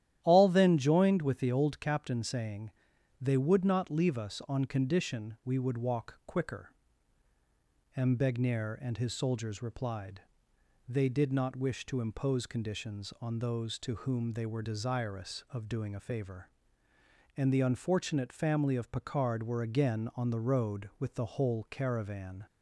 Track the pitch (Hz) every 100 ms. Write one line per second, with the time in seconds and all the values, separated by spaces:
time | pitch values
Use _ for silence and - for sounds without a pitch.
0 | _ _ 165 180 196 180 190 165 135 165
1 | 196 196 143 127 127 127 147 135 151 147
2 | - 120 107 127 110 101 110 _ _ _
3 | _ _ 127 135 139 196 190 185 - 151
4 | 175 120 104 - - 135 135 143 131 175
5 | - 120 110 110 127 131 127 120 123 117
6 | - - - 180 - 98 90 _ _ _
7 | _ _ _ _ _ _ _ _ _ -
8 | 127 120 131 120 123 117 110 110 127 110
9 | 120 - 135 120 113 101 117 - 123 113
10 | 98 95 _ _ _ _ _ _ - 131
11 | 135 123 143 135 131 127 131 117 - 131
12 | 113 - 135 131 - 117 107 101 113 101
13 | 98 - 120 117 120 117 113 - - 110
14 | 135 123 117 110 113 113 110 107 123 127
15 | 113 95 92 - - 127 107 117 107 101
16 | - 117 98 92 - _ _ _ _ _
17 | _ _ _ - 135 131 127 123 - 185
18 | - 147 123 - 156 151 139 127 113 123
19 | - 147 127 113 113 120 113 127 139 110
20 | 113 - 120 113 117 135 110 101 101 _
21 | 131 - 117 - 135 113 107 - 131 120
22 | 104 101 95 95 104 _